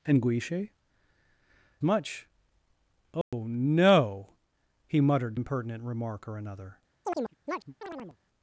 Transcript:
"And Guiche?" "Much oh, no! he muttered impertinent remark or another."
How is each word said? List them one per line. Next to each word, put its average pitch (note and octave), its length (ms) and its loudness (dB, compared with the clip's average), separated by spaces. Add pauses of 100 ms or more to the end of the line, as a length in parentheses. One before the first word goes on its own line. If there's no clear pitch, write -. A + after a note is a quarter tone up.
"And C#3+ 160 6
Guiche?" B2+ 480 -2 (1120)
"Much F3 460 -2 (840)
oh, A#2+ 340 -6
no! B2+ 840 4 (560)
he D#3 140 2
muttered B2 380 2
impertinent A#2 500 -6
remark A#2 440 -8
or G#2+ 100 -8
another." G2 400 -12 (1700)